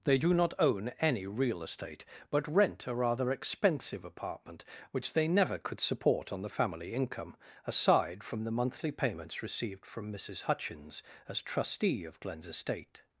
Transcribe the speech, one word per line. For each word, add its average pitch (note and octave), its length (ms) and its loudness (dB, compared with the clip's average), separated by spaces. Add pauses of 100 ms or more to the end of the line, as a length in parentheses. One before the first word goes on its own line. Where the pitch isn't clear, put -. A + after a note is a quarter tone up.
They C#3 140 6
do D#3+ 160 4
not E3+ 240 4
own A#2 320 4 (100)
any A#2 280 2
real G#2+ 340 0
estate, E2 440 -8 (260)
but D3 160 2
rent D#3 400 2
a B2 80 -2
rather B2 340 2
expensive C3 760 0
apartment, F2+ 640 -10 (240)
which - 240 -4
they D#3 140 4
never E3 320 4
could - 200 -6
support - 540 2
on F#2+ 80 -4
the G#2 80 -4
family F#2 460 -2
income B2 420 -2 (280)
aside G#2 580 4
from A2 200 -4
the A2+ 80 -2
monthly B2+ 400 0
payments E2 520 -4
received G2+ 420 -6
from G#2 240 -8
Missus G2+ 340 -6
Hutchins - 600 -4 (240)
as - 160 -6
trustee C3 600 0
of D#2+ 160 -12
Glen's E2+ 280 -8
estate. - 560 -6 (160)